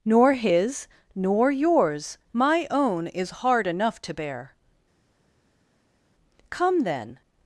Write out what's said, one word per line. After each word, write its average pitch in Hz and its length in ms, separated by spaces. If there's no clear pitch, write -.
Nor 240 300
his 220 540
nor 202 380
yours; 269 640
My 294 360
own 202 380
is - 320
hard 247 260
enough 190 360
to 165 120
bear. 135 400
Come 359 300
then! 135 400